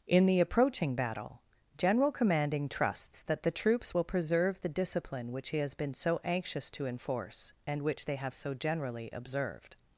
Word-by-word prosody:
"In 180 +1 +7
the 185 -1 +4
approaching 180 - +3
battle 115 -5 -5 0.4
general 225 - +4
commanding 150 - +1
trusts - - 0
that 155 - -3
the 165 - +2
troops 220 +6 +1
will 175 -1 +2
preserve 175 +1 0
the - - -2
discipline 160 -8 0
which 130 +2 -5
he 155 - -1
has 145 -2 -1
been 145 -3 -5
so 165 +5 +3
anxious 175 -5 +1
to 140 - -3
enforce, 125 -4 -1
and 145 0 -4
which 155 -1 -1
they 145 -2 -3
have 135 -1 -6
so 140 +1 +3
generally 130 -5 -4
observed. 130 -2 -6
150 Hz, 175 wpm, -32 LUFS, 135-180 Hz, 0.4 s, In